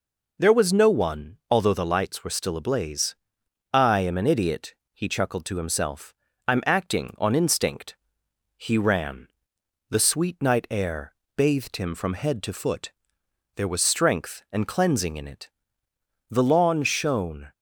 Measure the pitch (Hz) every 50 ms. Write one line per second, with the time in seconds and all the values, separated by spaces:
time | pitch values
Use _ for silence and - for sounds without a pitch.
0 | _ _ _ _ _ _ _ - 156 202 226 240 214 175 190 202 214 220 196 120
1 | 90 80 76 76 73 76 98 _ _ _ 120 117 95 104 95 95 90 85 85 92
2 | 95 - - - - 92 - - - 98 82 80 76 123 135 123 87 76 73 71
3 | - - - _ _ _ _ _ _ _ _ _ _ _ - 135 131 120 107 98
4 | 92 90 87 90 98 139 165 117 92 82 73 - - - _ _ _ _ _ _
5 | 107 92 - - 95 - - 92 - - 98 90 82 82 - - 85 73 73 -
6 | - - _ _ _ _ _ _ _ - 123 123 - - 165 190 - _ - 87
7 | 67 - - - - 107 117 156 175 160 - - - 82 69 - - - - _
8 | _ _ _ _ _ _ _ _ _ _ _ _ - - 117 110 101 107 101 90
9 | 78 71 67 64 62 _ _ _ _ _ _ _ _ _ _ _ _ _ - 110
10 | - - - 147 175 180 175 _ 139 131 123 117 - _ 117 104 95 87 80 76
11 | 71 - _ _ _ _ _ - 139 151 143 139 - - - - 95 87 85 -
12 | - 92 92 - - 151 139 104 - - 95 - - 139 87 - - - _ _
13 | _ _ _ _ _ _ _ _ _ _ _ - 101 92 87 87 - - - -
14 | 165 160 110 80 - - - - _ _ - 107 104 - - - 185 180 147 101
15 | 90 82 76 76 71 71 69 _ - _ _ _ _ _ _ _ _ _ _ _
16 | _ _ _ _ _ _ 110 120 127 127 151 170 180 170 165 156 139 - - -
17 | - 151 135 110 92 85 78 73 71 71 _ _